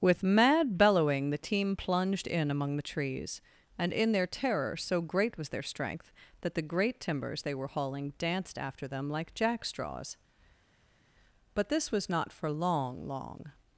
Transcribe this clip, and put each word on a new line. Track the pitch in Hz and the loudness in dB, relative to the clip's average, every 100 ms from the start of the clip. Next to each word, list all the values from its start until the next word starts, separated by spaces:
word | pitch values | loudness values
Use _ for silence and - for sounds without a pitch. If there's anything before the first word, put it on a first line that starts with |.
"With | 180 175 | 6 4
mad | 190 208 247 311 294 175 | 6 8 8 6 4 6
bellowing | 208 190 151 139 143 | 6 8 4 2 0
the | 147 | -2
team | - 202 202 | 0 0 0
plunged | 196 - 180 185 196 - | -2 0 0 2 -2 -2
in | 170 147 | 0 0
among | 143 143 143 | 0 -2 -4
the | |
trees; | - - 139 131 - - _ _ _ - | -4 -4 -4 -4 -8 -10 _ _ _ -4
and | 175 | -2
in | - 220 | 2 2
their | 208 180 | 2 0
terror | - 269 185 131 165 | -2 0 0 0 -4
so | - 180 | -2 -2
great | 165 185 226 - | 0 0 0 -2
was | 147 | -8
their | 104 | -6
strength, | - - 120 156 - - - - | -8 -6 -6 -6 -12 -20 -20 -8
that | 170 | -4
the | 170 | -4
great | 156 170 220 - | -2 0 0 -2
timbers | - 139 123 113 | -4 -2 -4 -6
they | 147 | -6
were | 135 135 | -6 -4
hauling | 151 139 139 143 - | -4 -4 -4 -8 -4
danced | 170 180 180 - | -2 -2 -4 -8
after | 135 - 139 | -8 -8 -8
them | 135 143 | -6 -4
like | 151 165 | -4 -6
jackstraws. | - 226 233 - - 80 65 - - _ _ - _ _ _ _ _ _ _ _ _ _ | -2 -2 -2 -8 -6 -6 -8 -10 -14 _ _ -20 _ _ _ _ _ _ _ _ _ _
But | - 202 | -4 0
this | 311 - | 0 0
was | 214 190 | -2 0
not | 170 - | -2 -2
for | - 156 | -6 -4
long | 151 180 160 131 127 - | 0 0 0 -2 -6 -8
long. | 135 - - 151 - _ | -8 -8 -12 -16 -18 _